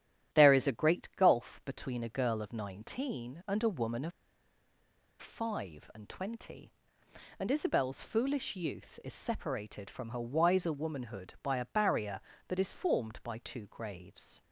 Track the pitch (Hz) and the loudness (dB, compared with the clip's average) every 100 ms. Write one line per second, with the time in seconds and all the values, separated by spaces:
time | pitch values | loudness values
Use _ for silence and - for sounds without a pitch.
0 | _ _ _ - 147 135 135 117 156 175 | _ _ _ 8 10 10 4 4 2 2
1 | - - 180 123 - - - - - 123 | -4 4 6 6 0 -12 -10 -8 -6 -4
2 | 117 - 123 113 - 113 101 95 - - | -4 0 0 0 -4 -4 -6 -4 -6 -4
3 | 285 151 120 151 - 208 226 156 113 117 | -4 -4 -8 -10 -4 0 0 0 -2 -2
4 | 156 - _ _ _ _ _ _ _ _ | -4 -8 _ _ _ _ _ _ _ _
5 | _ _ - - 226 190 95 76 - - | _ _ -16 -6 -4 -4 -6 -10 -16 -16
6 | 104 - 202 233 - 143 - _ _ _ | -14 -8 -6 -6 -10 -12 -16 _ _ _
7 | _ - - - 196 294 - 147 131 135 | _ -20 -20 -6 0 0 2 2 2 -2
8 | - 220 269 277 - 185 165 98 - - | -2 0 2 -2 -4 -4 -4 -4 -10 -12
9 | 135 - - 214 160 120 107 - 101 - | -2 0 2 0 -2 -4 -4 -8 -8 -8
10 | 117 123 120 143 170 185 175 143 156 147 | -6 -4 -2 4 4 4 2 0 -4 -4
11 | 117 107 92 - 139 131 123 214 208 139 | -6 -8 -10 -8 -2 -2 0 2 4 2
12 | 104 98 - - _ 180 190 - 359 190 | 0 -8 -10 -20 _ 0 0 0 0 2
13 | 110 - - 113 - 117 104 - 110 90 | 0 -8 -8 -6 -6 -8 -10 -8 -8 -8
14 | 87 - - - _ | -12 -8 -6 -8 _